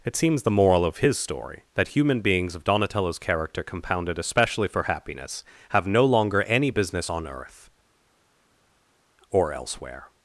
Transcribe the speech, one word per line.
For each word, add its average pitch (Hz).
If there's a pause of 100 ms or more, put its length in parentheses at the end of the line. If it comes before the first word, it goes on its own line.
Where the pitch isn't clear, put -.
It -
seems 160
the 113
moral 95
of 82
his -
story, 65 (140)
that 95
human 143
beings 90
of 82
Donatello's 101
character, 82
compounded 87
especially 107
for 90
happiness, 71 (260)
have 95
no 113
longer 107
any 127
business 95
on 82
earth, 65 (1600)
or 85
elsewhere. 64 (160)